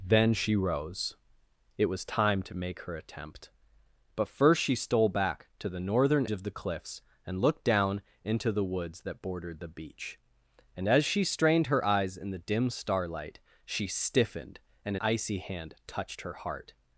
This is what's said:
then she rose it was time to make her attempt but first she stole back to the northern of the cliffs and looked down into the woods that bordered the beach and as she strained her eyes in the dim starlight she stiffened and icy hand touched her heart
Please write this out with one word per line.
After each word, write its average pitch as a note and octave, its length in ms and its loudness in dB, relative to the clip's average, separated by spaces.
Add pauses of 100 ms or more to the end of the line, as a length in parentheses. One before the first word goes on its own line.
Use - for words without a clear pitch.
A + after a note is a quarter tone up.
then A2 300 6
she G#2+ 220 0
rose F2 600 -2 (640)
it G#2+ 80 4
was F2+ 200 -4
time G#2 380 2
to F2+ 140 -8
make F2+ 240 -6
her F2 140 -8
attempt - 540 -14 (680)
but G#2+ 120 0
first D#3+ 340 4
she C3+ 140 2
stole A2 340 2
back F#2 380 -2 (120)
to G#2 100 -6
the F2+ 100 -6
northern B2+ 520 2
of F#2+ 120 -2
the G2+ 80 -4
cliffs - 500 -6 (240)
and F#2 160 -4
looked C#3+ 220 2
down G2+ 400 2 (220)
into A2+ 260 0
the G2+ 140 0
woods F2+ 380 -4
that - 200 -10
bordered F2 380 -6
the E2+ 80 -8
beach - 500 -14 (580)
and F#2+ 120 -2
as C#3 160 6
she - 180 0
strained D#3+ 440 4
her C3 180 2
eyes G2 320 2
in G2 140 -8
the F#2 80 -6
dim A2+ 300 0
starlight E2+ 680 -4 (260)
she - 220 -4
stiffened - 720 -2 (260)
and G2+ 160 -2
icy A2 380 0
hand E2+ 360 -8 (120)
touched - 340 -8
her F2 140 -10
heart - 380 -8 (240)